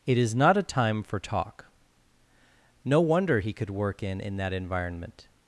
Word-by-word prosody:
It 130 -2 +3
is 120 -2 +2
not 155 - +6
a 205 - +3
time 110 - 0
for - - -6
talk. - - -6 1.2
No 145 +5 +5
wonder 165 - +3
he 105 0 -3
could 110 -1 -7
work 100 0 -4
in 95 -2 -5
in 100 -2 -7
that 95 -1 -3
environment. 90 -5 -6
105 Hz, 175 wpm, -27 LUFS, 95-130 Hz, 1.2 s, not